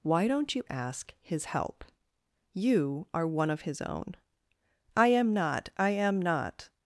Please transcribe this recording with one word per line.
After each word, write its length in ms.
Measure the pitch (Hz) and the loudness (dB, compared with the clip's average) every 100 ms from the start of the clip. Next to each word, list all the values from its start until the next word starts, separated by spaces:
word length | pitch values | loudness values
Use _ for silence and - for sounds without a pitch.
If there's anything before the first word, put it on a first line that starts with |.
Why 240 | 156 165 214 | 2 2 2
don't 280 | 277 294 | 0 -2
you 80 | 254 - | -4 -4
ask 440 | 135 123 - - - | -6 -6 -8 -14 -20
his 240 | - 160 | -6 -4
help? 400 | - 151 - - - _ _ _ _ _ _ | -2 -4 -4 -8 -20 _ _ _ _ _ _
You 540 | 185 233 226 139 139 - | -2 2 4 2 -2 -4
are 140 | 165 165 | -2 0
one 240 | 156 156 | 0 0
of 100 | 156 | 0
his 200 | - - | -4 -6
own." 340 | - 78 - - _ _ _ _ _ _ _ - | -6 -6 -8 -12 _ _ _ _ _ _ _ 2
"I 100 | 240 | 4
am 240 | 240 233 | 6 2
not, 380 | 208 160 131 - - | 2 0 -2 -6 -2
I 140 | 196 | 0
am 280 | 202 202 196 | 2 0 2
not!" 520 | 175 156 - - - _ | 0 0 -2 -10 -20 _